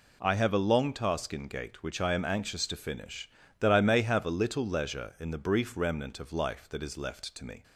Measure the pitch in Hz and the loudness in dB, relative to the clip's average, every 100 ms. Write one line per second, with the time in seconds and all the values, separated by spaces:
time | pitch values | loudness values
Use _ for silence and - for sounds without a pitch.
0 | _ _ 95 101 113 101 98 117 143 131 | _ _ 0 4 4 4 6 4 4 0
1 | 110 82 - 73 69 67 60 - 80 - | 0 0 -4 -8 -6 -8 -8 -8 -8 -2
2 | 90 90 82 101 101 85 - - - 62 | 2 2 0 -2 -4 -6 -6 -6 -6 -8
3 | - - - _ - _ 110 101 101 117 | -10 -14 -14 _ -20 _ 6 6 8 4
4 | 110 110 85 85 113 143 113 85 71 69 | 4 0 0 0 0 0 -2 -2 -2 -6
5 | 55 - 82 78 80 107 117 - 85 80 | -10 -8 -8 -4 2 2 0 -2 0 0
6 | 69 - 67 80 71 57 - 73 73 73 | -6 -10 -6 -2 -2 -2 -10 -8 -8 -6
7 | 69 - - - 62 50 _ | -8 -8 -14 -12 -14 -14 _